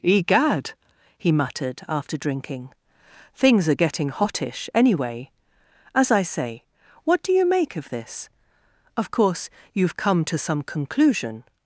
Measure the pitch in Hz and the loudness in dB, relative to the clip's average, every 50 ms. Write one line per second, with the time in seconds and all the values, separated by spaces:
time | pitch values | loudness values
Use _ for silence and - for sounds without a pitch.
0 | - 175 196 202 175 - 190 226 294 302 208 143 - - - _ _ _ _ _ | 2 4 2 2 4 4 2 2 4 2 0 -2 -4 -8 -16 _ _ _ _ _
1 | _ _ _ _ - 175 156 151 139 123 - - 143 127 127 - - - 160 147 | _ _ _ _ 0 2 2 2 0 -2 -4 -6 -6 -6 -6 -8 -8 -6 -6 -6
2 | - - - 143 - 151 135 135 131 - 135 127 123 131 _ _ _ _ _ _ | -4 -6 -8 -4 -4 -4 -4 -4 -6 -8 -10 -10 -10 -16 _ _ _ _ _ _
3 | _ _ - - - _ _ - - 269 247 202 165 156 147 - 175 151 - - | _ _ -20 -20 -20 _ _ 2 4 6 6 6 4 2 2 2 2 0 0 -2
4 | 151 139 131 - 208 208 - - 139 - - - - - - 226 247 262 196 143 | -4 -4 0 -2 -2 -2 -2 -6 -8 -6 -8 -12 -14 -2 2 4 4 4 4 2
5 | 131 120 117 117 131 _ _ _ _ _ _ _ _ _ _ _ _ - - 262 | -2 -4 -6 -10 -12 _ _ _ _ _ _ _ _ _ _ _ _ -4 0 0
6 | 269 - 240 202 185 - - - 131 117 113 120 _ _ _ _ _ _ _ - | 2 4 2 0 0 -2 -4 -6 -6 -6 -6 -12 _ _ _ _ _ _ _ -8
7 | _ 302 349 349 - - 370 370 370 349 370 370 330 - - 165 139 - - 117 | _ 0 0 0 2 2 2 2 4 2 2 0 0 -2 -4 -10 -8 -6 -8 -8
8 | 113 - - - - - _ _ _ _ _ _ _ _ _ _ _ _ _ - | -8 -10 -16 -16 -18 -18 _ _ _ _ _ _ _ _ _ _ _ _ _ -4
9 | 220 - - - 214 190 175 - - - _ - - _ _ 202 185 165 - - | -4 -2 0 2 2 2 2 -4 -10 -14 _ -20 -20 _ _ 0 0 0 -2 -2
10 | - 208 190 170 156 - 170 160 - - 156 147 143 - - 156 143 - - - | 0 2 2 2 0 0 -4 -4 -2 -2 -4 -4 -4 -6 -6 -6 -6 -4 0 2
11 | 302 302 220 - - 113 110 110 - _ _ _ _ | 4 4 2 0 -4 -8 -8 -12 -16 _ _ _ _